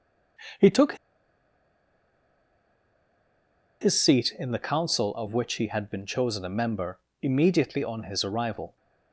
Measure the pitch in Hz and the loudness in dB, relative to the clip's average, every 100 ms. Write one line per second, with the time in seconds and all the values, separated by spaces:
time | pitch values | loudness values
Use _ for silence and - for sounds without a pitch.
0 | _ _ _ _ - - 196 220 294 - | _ _ _ _ -20 6 6 8 2 0
1 | _ _ _ _ _ _ _ _ _ _ | _ _ _ _ _ _ _ _ _ _
2 | _ _ _ _ _ _ _ _ _ _ | _ _ _ _ _ _ _ _ _ _
3 | _ _ _ _ _ _ _ _ 208 - | _ _ _ _ _ _ _ _ 0 4
4 | - 131 - - 135 113 - 147 165 - | 4 4 2 -6 -6 -6 -2 -2 0 -2
5 | 104 113 107 117 113 - 110 107 104 101 | -2 -4 -4 -4 -4 -4 -4 -4 -6 -8
6 | 98 - 123 104 92 101 117 104 90 92 | -6 -2 -2 -2 -6 -4 -4 -2 -6 -8
7 | _ _ 139 131 175 175 139 139 107 113 | _ _ -2 2 4 4 0 -2 -4 -6
8 | 95 95 98 110 117 104 82 _ _ _ | -6 -4 -4 -2 -4 -6 -12 _ _ _
9 | _ | _